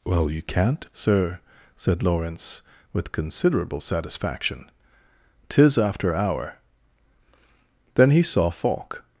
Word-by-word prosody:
"Well, 85 Hz, -4 st, 0 dB
you 80 Hz, +1 st, -6 dB
can't, 110 Hz, -, -1 dB
sir," 95 Hz, -4 st, +1 dB, 0.4 s
said -, -, -1 dB
Lawrence, 85 Hz, -1 st, -1 dB, 0.3 s
with -, -, -5 dB
considerable 80 Hz, 0 st, -1 dB
satisfaction. -, -, -3 dB, 0.8 s
"'Tis 145 Hz, -1 st, +6 dB
after 105 Hz, -3 st, 0 dB
hour." -, -, -3 dB, 1.4 s
Then 130 Hz, +2 st, +7 dB
he 160 Hz, +3 st, +6 dB
saw 85 Hz, -, +3 dB
Falk. 85 Hz, -, -5 dB
90 Hz, 105 wpm, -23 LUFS, 85-125 Hz, 1.4 s, Then